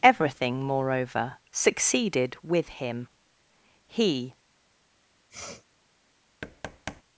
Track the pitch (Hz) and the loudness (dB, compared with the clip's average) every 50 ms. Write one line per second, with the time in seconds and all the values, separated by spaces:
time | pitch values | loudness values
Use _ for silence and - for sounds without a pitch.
0 | - 254 247 - 160 143 - - 131 123 123 131 135 139 135 135 131 131 131 131 | 10 8 8 8 0 -2 0 -2 -4 -2 -2 -2 -2 -2 -2 0 0 0 0 -2
1 | 127 123 - 113 117 120 - - _ _ - - - - - - - - - 254 | -2 -2 -2 -4 -4 -4 -8 -16 _ _ -8 2 2 2 2 2 0 0 0 0
2 | 240 196 - 131 127 127 - - - 156 175 170 151 - - - 135 120 117 120 | 0 0 0 0 -2 -2 -4 -12 -4 -2 0 0 0 -2 -10 -10 -8 -8 -8 -8
3 | 123 - _ _ _ _ _ _ _ _ _ _ _ _ _ _ _ _ - - | -10 -12 _ _ _ _ _ _ _ _ _ _ _ _ _ _ _ _ -2 0
4 | 226 196 147 127 123 131 - _ _ _ _ _ _ _ _ _ _ _ _ _ | 2 2 2 0 -4 -8 -12 _ _ _ _ _ _ _ _ _ _ _ _ _
5 | _ _ _ _ _ _ - - - - - - _ _ _ _ _ _ _ _ | _ _ _ _ _ _ -16 -16 -14 -14 -14 -16 _ _ _ _ _ _ _ _
6 | _ _ _ _ _ _ _ _ - - - _ - - - - _ - - - | _ _ _ _ _ _ _ _ -16 -16 -14 _ -16 -16 -16 -16 _ -16 -16 -16
7 | _ _ _ | _ _ _